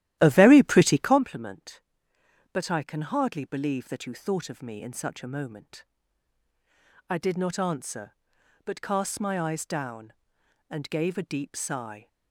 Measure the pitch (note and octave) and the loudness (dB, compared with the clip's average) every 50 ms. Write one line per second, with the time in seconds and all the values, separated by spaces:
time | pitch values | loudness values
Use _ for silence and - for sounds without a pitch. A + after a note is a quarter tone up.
0 | _ _ _ _ E3 D#3 - - F#3+ A#3 D4 C#4+ A3+ - - F#3+ F3 - D#3 C#3 | _ _ _ _ 4 6 8 10 10 12 12 10 8 8 6 6 6 6 2 0
1 | - - C4 C#4+ C4 - - B2+ A2+ G#2 G2 - _ - - - _ _ _ _ | 2 2 2 2 2 -2 -8 -12 -12 -12 -14 -16 _ -20 -20 -20 _ _ _ _
2 | _ _ _ _ _ _ _ _ _ _ _ F#3 - - F3+ D#3 C3+ - - D3+ | _ _ _ _ _ _ _ _ _ _ _ -6 -4 -2 -4 -4 -4 -4 -8 -8
3 | D3+ C#3+ - C#4+ C4+ A#3+ - D#3 C3 - - C#3 C#3+ D3 C#3 B2+ A#2 - C3+ - | -6 -4 -2 -2 -2 -2 -4 -6 -8 -6 -6 -4 -2 -2 -2 -4 -6 -8 -10 -10
4 | - B2+ A#2+ - - - G3 F3 - - B2 - B2 A#2+ G#2+ G#2 - B2 B2+ - | -10 -12 -12 -10 -6 -4 -4 -4 -4 -8 -14 -12 -12 -12 -12 -10 -12 -12 -10 -8
5 | - C3+ - - - B2 C3+ C#3+ C#3+ A#2+ G#2+ G2+ - _ - - - _ _ _ | -8 -8 -10 -10 -12 -10 -8 -8 -10 -10 -12 -18 -20 _ -20 -20 -20 _ _ _
6 | _ _ _ _ _ _ _ _ _ _ _ _ _ _ _ _ _ _ _ - | _ _ _ _ _ _ _ _ _ _ _ _ _ _ _ _ _ _ _ -20
7 | _ _ F#3 E3 - F#3 F3+ F3+ F#3 F#3 F3 - F#3+ F3+ D#3+ B2+ - - - A#2 | _ _ -8 -4 -2 -4 -2 -2 -4 -4 -4 -4 -4 -4 -4 -6 -8 -12 -12 -12
8 | G#2 G2+ _ _ _ _ _ _ _ _ _ _ _ - F#3+ - - - G3+ G3 | -14 -14 _ _ _ _ _ _ _ _ _ _ _ -10 -10 -10 -4 -2 -2 -2
9 | G3 - - - G#3+ G3+ F#3+ F3+ E3 D#3 D#3+ D#3 - _ F3+ D3+ C3+ B2 A#2 A2+ | -2 -4 -6 -6 -6 -4 -4 -4 -4 -4 -4 -6 -6 _ -6 -6 -6 -8 -10 -14
10 | A2 A2 _ _ _ _ _ _ _ _ _ _ _ _ E3 D#3 C#3 - - D#3 | -18 -20 _ _ _ _ _ _ _ _ _ _ _ _ -10 -10 -8 -6 -4 -4
11 | D#3+ F#3 F3+ - - _ - C#3 C#3+ - - - - - D3+ C3 A#2 A2 G#2 G#2+ | -4 -2 -4 -6 -8 _ -6 -8 -8 -8 -10 -12 -8 -8 -8 -8 -8 -12 -14 -18
12 | - _ _ _ _ _ | -20 _ _ _ _ _